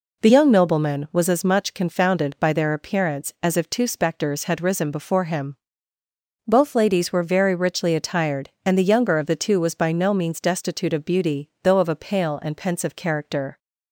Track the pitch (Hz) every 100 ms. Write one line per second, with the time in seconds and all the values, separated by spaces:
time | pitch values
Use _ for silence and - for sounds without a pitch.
0 | _ _ 220 262 302 202 175 156 151 143
1 | 147 175 170 170 185 190 - - 175 -
2 | 185 180 143 - 156 156 151 151 - 196
3 | 175 143 - _ 175 170 165 - 240 -
4 | 165 - 147 143 - 165 175 196 151 147
5 | - 185 170 160 139 139 _ _ _ _
6 | _ _ _ _ - 226 294 240 214 185
7 | 175 180 170 185 196 175 180 - 175 160
8 | - 180 156 139 - _ 190 190 185 220
9 | 226 156 147 165 - 196 165 - 160 170
10 | 190 202 170 160 175 180 - - 165 160
11 | 151 180 165 143 143 _ 185 190 170 156
12 | - 196 165 147 156 151 190 175 160 -
13 | 175 151 - 147 139 - _ _ _